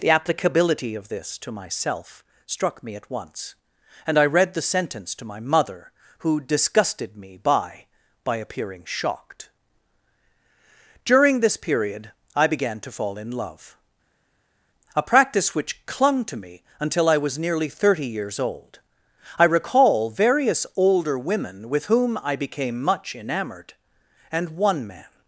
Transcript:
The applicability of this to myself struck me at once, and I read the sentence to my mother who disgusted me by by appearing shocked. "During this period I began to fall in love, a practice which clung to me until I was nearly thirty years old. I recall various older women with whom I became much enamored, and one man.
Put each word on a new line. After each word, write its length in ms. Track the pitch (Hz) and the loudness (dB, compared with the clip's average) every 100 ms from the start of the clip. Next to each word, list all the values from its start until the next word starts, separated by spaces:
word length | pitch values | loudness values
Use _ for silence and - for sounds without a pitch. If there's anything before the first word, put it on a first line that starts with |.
The 80 | 156 | 4
applicability 840 | 160 165 170 180 147 175 156 123 | 2 2 0 2 2 2 0 -2
of 140 | 107 98 | -8 -8
this 280 | 104 - - | -10 -8 -12
to 140 | - | -10
myself 720 | 107 92 - 151 92 - - _ _ - | -12 -10 -6 -4 -4 -8 -20 _ _ -12
struck 360 | - 180 - | -4 -4 -4
me 120 | 117 | -12
at 140 | 104 - | -12 -8
once, 420 | 123 82 - - - _ _ _ - - | -8 -8 -14 -16 -18 _ _ _ -10 0
and 100 | 151 | 4
I 80 | |
read 300 | 147 165 185 | 6 4 2
the 60 | 170 | 0
sentence 520 | - 185 180 110 90 | -2 -2 -2 -8 -12
to 100 | - | -12
my 140 | 113 104 | -12 -12
mother 520 | 120 160 127 90 - _ _ _ | 2 2 2 -6 -18 _ _ _
who 220 | 160 151 | -2 -2
disgusted 760 | 127 151 - 214 202 - 110 | 0 0 4 2 2 -4 -10
me 220 | 107 95 95 | -12 -18 -4
by 480 | 143 135 87 - _ _ _ _ | 2 2 0 -14 _ _ _ _
by 140 | - 113 | -4 -4
appearing 480 | 107 - 104 92 | -6 -8 -8 -10
shocked. 680 | 87 - 147 - _ - - _ _ _ _ _ _ _ _ _ _ _ _ _ _ _ | -10 -6 -4 -6 _ -20 -20 _ _ _ _ _ _ _ _ _ _ _ _ _ _ _
"During 360 | - 262 285 254 | 4 6 6 4
this 140 | 220 | 0
period 580 | - - 131 104 104 107 _ _ | 0 -2 0 -2 -6 -14 _ _
I 120 | 143 151 | 0 2
began 320 | 151 127 110 | 2 -4 -6
to 120 | - | -12
fall 240 | - 104 | -6 -6
in 140 | 101 110 | -6 -8
love, 480 | 123 95 80 - _ _ _ _ _ _ _ _ _ _ _ _ - | -8 -8 -10 -20 _ _ _ _ _ _ _ _ _ _ _ _ -6
a 80 | |
practice 500 | - 247 262 208 - | 4 4 4 0 -2
which 320 | 156 - - - | -4 -6 -10 -12
clung 400 | - 277 269 233 | 2 2 2 -4
to 100 | 123 | -10
me 280 | 92 90 _ _ | -12 -20 _ _
until 280 | 151 175 165 | -4 2 4
I 100 | 156 | 4
was 200 | 143 135 | 2 -4
nearly 320 | 165 160 156 | -4 -2 -4
thirty 380 | - 208 170 131 | 2 2 2 -2
years 320 | 107 101 101 | -4 -6 -4
old. 400 | 123 78 - - _ _ _ _ - - | -4 -4 -16 -20 _ _ _ _ -18 2
I 60 | |
recall 680 | 170 165 - 254 254 117 113 | 4 4 2 6 6 6 0
various 560 | 107 226 285 262 170 - - | 2 2 4 2 -2 -4 2
older 440 | 190 190 156 131 | 4 4 2 -2
women 500 | 139 208 107 98 113 | -2 -2 -4 -10 -2
with 160 | 143 - | -2 2
whom 320 | 233 247 220 | 2 2 -2
I 180 | 143 135 | -4 -4
became 460 | 139 - 131 120 | -6 -4 -4 -2
much 320 | 147 190 - | 0 -2 -4
enamored, 600 | 123 110 170 165 90 - _ _ _ _ _ _ | -10 -6 -6 -6 -10 -18 _ _ _ _ _ _
and 260 | 160 175 160 | -6 -4 0
one 300 | 202 165 107 | 0 0 -4
man. 180 | 87 - _ | -12 -20 _